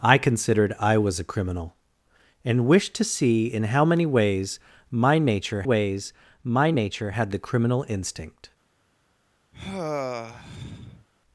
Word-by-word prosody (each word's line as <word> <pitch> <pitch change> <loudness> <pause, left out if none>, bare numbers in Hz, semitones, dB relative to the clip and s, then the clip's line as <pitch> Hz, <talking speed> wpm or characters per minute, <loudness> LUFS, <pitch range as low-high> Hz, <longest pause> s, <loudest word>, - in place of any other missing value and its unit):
I 130 +2 +8
considered 115 -6 +1
I 110 0 +3
was 100 -4 0
a - - -6
criminal 90 -2 -6 0.7
and 120 0 +1
wished 195 - +4
to 220 - 0
see 125 - +1
in 110 -2 -3
how 140 +7 +3
many 170 0 +3
ways 100 -7 0 0.3
my 130 +6 +3
nature 105 - -1
ways 100 -3 -1 0.3
my 135 +6 +2
nature 105 - -2
had 110 -2 -3
the 100 - -4
criminal 125 +2 -1
instinct. 95 -6 -8
115 Hz, 120 wpm, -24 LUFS, 100-130 Hz, 0.7 s, I